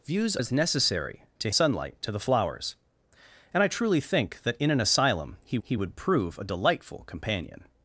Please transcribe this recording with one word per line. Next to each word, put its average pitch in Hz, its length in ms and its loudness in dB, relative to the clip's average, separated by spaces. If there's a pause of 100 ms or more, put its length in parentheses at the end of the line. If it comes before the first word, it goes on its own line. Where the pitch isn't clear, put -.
Views 202 300 0
as 120 160 -2
necessary 127 720 0 (160)
to 113 100 -2
sunlight 98 520 0
to - 100 -6
the 104 80 -4
flowers; 98 560 0 (760)
and 190 100 4
I 202 40 4
truly 202 340 2
think - 420 -2
that 120 140 -2
in 147 140 2
an 143 80 4
asylum 107 680 2
he 127 180 -2
he 123 140 -2
would 98 200 -4
prove 123 420 0
a - 60 -10
delightful 98 600 -2
companion." - 640 -6 (180)